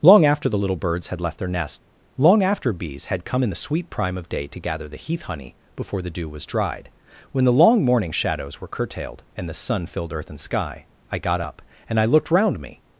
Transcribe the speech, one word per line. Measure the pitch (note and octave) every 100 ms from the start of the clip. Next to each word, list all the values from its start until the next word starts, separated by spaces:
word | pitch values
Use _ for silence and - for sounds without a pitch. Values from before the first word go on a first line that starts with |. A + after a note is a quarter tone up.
Long | D3+ G3+
after | D3 D3 C3
the | G#2
little | G2 F#2
birds | F2 F2 -
had | E2+
left | E2+ -
their | F#2
nest; | F2+ D2+ - _ _ _ -
long | D3 G#3+
after | F#3+ G#3 C3
bees | F2 E2+ C#2 -
had | F#2+ -
come | B2+
in | A#2+
the | E2+
sweet | - E3 F3
prime | - F#2+ F#2
of | E2+
day | D2+ C#2+
to | F2+
gather | E2+ D#2+ D2+
the | D2
heath | - -
honey | - D#2 B1+ _ _
before | - A#2+ F#2+
the | F2
dew | E2 D#2+
was | D2+ -
dried, | A2 F#2+ A1 - _ _ - -
when | C3+ B2+
the |
long | B2 F#3 A#3+
morning | B2+ B2 F2
shadows | - F#2 D2+ C#2+ -
were | F2+
curtailed, | - A#2+ G2 C2+ A1+ - -
and | F2
the |
sun | D#2+ - G#2+ F2
filled | - E2+
earth | D#2+ -
and | D#2
sky, | - A2+ D#2 - - _ _
I | F#2+
got | F#2+ F2
up, | D#2+ - - - -
and | A2+
I |
looked | A2 D3+ -
round | F3 G#3+ F#2+
me. | C2 - _